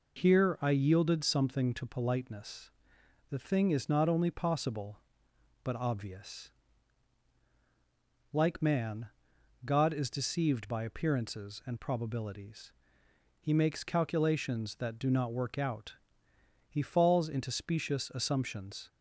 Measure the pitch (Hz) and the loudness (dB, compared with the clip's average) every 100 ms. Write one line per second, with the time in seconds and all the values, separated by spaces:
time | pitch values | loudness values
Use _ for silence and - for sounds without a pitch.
0 | _ - 180 185 190 165 143 143 139 165 | _ 2 6 6 6 2 2 4 4 4
1 | 165 165 - 139 135 135 127 120 127 131 | 4 2 2 2 0 2 0 -2 -6 -4
2 | 120 127 127 104 - - - _ _ _ | 0 -2 -4 -12 -14 -18 -20 _ _ _
3 | _ _ _ 139 - 190 196 143 - 151 | _ _ _ -10 0 2 4 2 2 2
4 | 160 165 175 - 170 160 135 107 104 104 | 4 4 2 0 -2 -2 -2 -6 -10 -14
5 | _ _ _ _ _ _ - 120 123 110 | _ _ _ _ _ _ -6 -2 -2 -2
6 | 101 92 - - - _ _ _ _ _ | -6 -12 -14 -16 -18 _ _ _ _ _
7 | _ _ _ _ _ _ _ _ _ _ | _ _ _ _ _ _ _ _ _ _
8 | _ _ _ 147 165 - 156 139 113 107 | _ _ _ 0 0 2 0 0 -2 -6
9 | 117 _ _ _ _ _ 123 143 156 156 | -10 _ _ _ _ _ 0 2 2 0
10 | 135 - - - 160 123 101 113 113 - | -4 -4 -4 0 0 0 -2 -4 -4 -2
11 | 160 135 113 110 101 104 - 120 - 123 | 0 0 -2 -8 -12 -12 -10 -8 -4 -4
12 | 117 117 107 98 101 110 - _ _ _ | -2 -4 -6 -8 -14 -18 -20 _ _ _
13 | _ _ _ _ - 156 156 - - 170 | _ _ _ _ 2 2 2 -2 -2 0
14 | 160 165 156 156 - 117 107 - 120 113 | 0 2 2 2 0 -4 -4 -6 -8 -2
15 | 135 131 120 120 123 - 139 107 - - | 2 2 2 -2 -4 -2 -4 -4 -12 -20
16 | _ _ _ _ _ _ _ 147 139 180 | _ _ _ _ _ _ _ -4 0 4
17 | 170 175 160 139 123 - - 165 - 139 | 6 4 2 -4 -4 -6 -2 -2 -2 -4
18 | - 127 - 139 127 107 95 - - _ | -4 -6 -2 0 -2 -6 -12 -14 -18 _